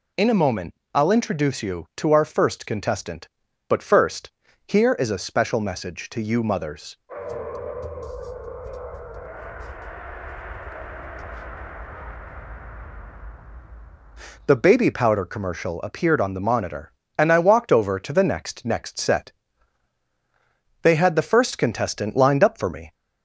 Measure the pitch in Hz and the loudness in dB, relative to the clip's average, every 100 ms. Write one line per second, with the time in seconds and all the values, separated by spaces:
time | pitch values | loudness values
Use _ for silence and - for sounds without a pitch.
0 | _ - 214 214 147 107 85 _ _ 143 | _ 0 2 4 4 2 -4 _ _ 2
1 | 156 233 - 160 143 127 101 87 80 - | 4 4 2 0 0 0 -4 -6 -8 -4
2 | 160 147 151 - 143 - - 107 117 104 | 4 4 4 2 2 0 -6 -4 -2 -2
3 | - 82 - _ _ _ _ 113 - 196 | -6 -10 -14 _ _ _ _ 0 6 4
4 | 90 - - _ _ _ - 202 240 254 | 4 -2 -14 _ _ _ 0 4 4 2
5 | 120 95 - 123 113 117 101 90 92 85 | 0 -2 -2 0 0 0 -2 -6 -10 -12
6 | - 123 110 117 113 95 78 78 - - | -8 -6 -2 0 0 -2 -2 -10 -16 -20
7 | _ - - - - - - - - - | _ -12 -10 -8 -8 -10 -10 -10 -10 -10
8 | - - - - - - - - - - | -12 -12 -12 -12 -12 -12 -12 -12 -12 -14
9 | - - - - - - - - - - | -14 -14 -14 -14 -14 -14 -14 -14 -14 -14
10 | - - - - - - - - - - | -14 -14 -14 -14 -14 -12 -12 -12 -14 -14
11 | - - - - - - - - - - | -14 -14 -14 -12 -14 -14 -14 -14 -14 -14
12 | - - - - - - - - - - | -14 -14 -14 -16 -14 -14 -14 -14 -14 -16
13 | - - - - - - - - - - | -16 -16 -16 -16 -18 -18 -18 -20 -20 -20
14 | - - - - - 135 170 247 190 - | -20 -20 -20 -8 2 6 8 6 4 4
15 | 120 104 90 110 95 85 95 85 107 - | 2 2 0 -4 -4 -4 -6 -6 -8 -2
16 | 165 147 98 95 101 120 90 71 73 _ | 2 2 2 0 0 0 -2 -10 -14 _
17 | _ - 156 165 170 226 - 123 98 95 | _ 2 4 6 6 4 6 4 4 -2
18 | - 151 190 82 - - 113 98 - - | 0 2 2 0 -6 -8 -4 -4 -4 -4
19 | - 90 - _ _ _ _ _ _ _ | 0 0 -2 _ _ _ _ _ _ _
20 | _ _ _ _ _ _ _ _ 165 156 | _ _ _ _ _ _ _ _ 2 6
21 | 185 156 - 226 262 - 127 104 101 - | 4 2 4 4 4 0 0 0 -4 -2
22 | 104 127 131 143 202 - 95 73 82 _ | -2 4 6 6 4 4 -4 -4 -14 _
23 | _ _ | _ _